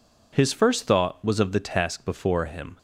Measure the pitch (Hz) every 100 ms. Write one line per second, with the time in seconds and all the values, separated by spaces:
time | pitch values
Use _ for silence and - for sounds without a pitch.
0 | _ _ _ - 135 - 233 240 - 98
1 | 90 - 107 104 95 101 - 92 87 -
2 | - - 98 87 80 82 - 90